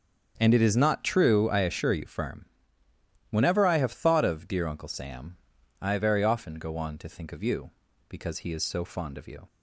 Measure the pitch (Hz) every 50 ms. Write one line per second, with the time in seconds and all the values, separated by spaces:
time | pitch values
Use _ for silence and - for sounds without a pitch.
0 | _ _ _ _ _ _ _ - 113 113 117 117 113 110 101 117 139 156 - -
1 | - - - 185 175 131 107 104 107 110 - 101 95 87 - - - 135 101 78
2 | - - - - 80 65 - - - _ _ _ _ _ _ _ _ _ _ _
3 | _ _ _ _ _ _ - 107 123 165 185 208 202 185 170 151 139 123 - -
4 | - 165 165 160 127 98 82 78 90 - 98 90 85 80 76 76 - 76 - -
5 | 69 69 65 64 67 85 90 _ _ _ _ _ _ _ _ _ 95 98 104 98
6 | 98 107 107 101 101 107 117 117 - 87 80 80 80 80 80 82 80 78 76 76
7 | - 85 - - 82 76 78 76 98 120 107 73 67 - _ _ _ _ _ _
8 | _ _ - 87 - 90 80 - - 87 82 80 - - - 90 87 - - 95
9 | 85 73 69 73 - - - - 92 _ _ _